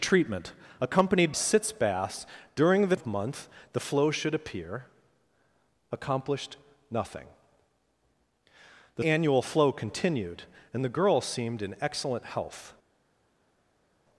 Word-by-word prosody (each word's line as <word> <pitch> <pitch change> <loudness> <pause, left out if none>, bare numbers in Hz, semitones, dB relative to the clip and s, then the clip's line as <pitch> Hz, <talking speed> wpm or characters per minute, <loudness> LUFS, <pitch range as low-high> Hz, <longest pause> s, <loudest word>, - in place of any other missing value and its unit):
Treatment, 115 - +2 0.3
accompanied 180 +3 +4
sitz 215 +7 +3
baths 95 - -2 0.3
during 190 +7 +6
the 185 - +4
of 185 - 0
month 105 +7 -5 0.2
the - - -2
flow 145 +1 +2
should 155 +1 -1
appear, 120 - -7 1.0
accomplished 135 +1 -4 0.3
nothing. 110 -5 -5 1.7
The - - -3
annual 155 -4 +4
flow 145 0 +3
continued 110 - -3 0.3
and 125 +3 -2
the - - -1
girl 185 +10 +4
seemed 115 -3 -4
in 100 0 -7
excellent 145 -5 -3
health. - - -8
140 Hz, 105 wpm, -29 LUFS, 115-160 Hz, 1.7 s, during